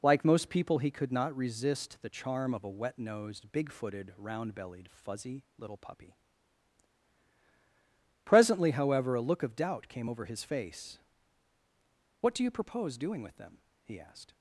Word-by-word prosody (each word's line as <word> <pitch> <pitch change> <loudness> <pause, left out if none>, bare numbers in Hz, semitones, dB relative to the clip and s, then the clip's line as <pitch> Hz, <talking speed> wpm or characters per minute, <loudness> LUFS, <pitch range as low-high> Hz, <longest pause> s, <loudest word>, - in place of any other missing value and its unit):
Like 145 +2 +7
most 160 +1 +6
people 175 -3 +2
he 145 - +1
could 140 -1 -4
not 130 +4 0
resist 130 +3 -2
the - - -9
charm 130 -1 -3
of 105 - -8
a 100 - -8
wet 120 +6 -6
nosed, 105 -2 -9
big 150 -1 -2
footed, 100 -4 -9
round 110 +1 -7
bellied, 90 -2 -12
fuzzy 100 +9 -10
little 105 -2 -12
puppy. - - -19 2.1
Presently, 215 -7 +8
however, 135 -3 +2
a 120 - +1
look 160 +7 0
of 120 -6 -3
doubt 175 +6 -3
came 120 -2 -6
over 115 -1 -6
his 115 -3 -7
face. - - -7 1.2
"What 240 +1 +3
do 250 - +1
you 245 - +2
propose 220 - -5
doing 170 +10 -4
with - - -15
them?" - - -19 0.2
he - - -13
asked. - - -18
130 Hz, 160 wpm, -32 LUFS, 110-155 Hz, 2.1 s, Presently